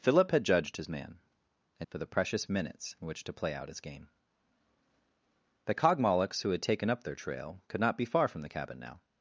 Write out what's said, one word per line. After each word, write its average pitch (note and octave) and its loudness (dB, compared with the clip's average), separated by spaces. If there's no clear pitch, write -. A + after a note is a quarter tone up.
Philip F3 6
had D3 4
judged F2+ 2
his D#2 -8
man, D#2+ -8
and E2+ -8
for - -8
the D#2 -6
precious - -2
minutes - -4
in D#2+ -10
which D#2 -8
to - -10
play D#2+ -4
out C2+ -8
his - -14
game. C#2+ -16
The G#2+ 0
Kogmollocks A2 4
who G#2 0
had F2 0
taken G#2+ 0
up B2 -2
their D2 -8
trail D2+ -8
could G2+ -6
not A2+ 2
be A#2+ -2
far D#3+ 2
from - -6
the D2 -10
cabin B1+ -8
now. B1 -14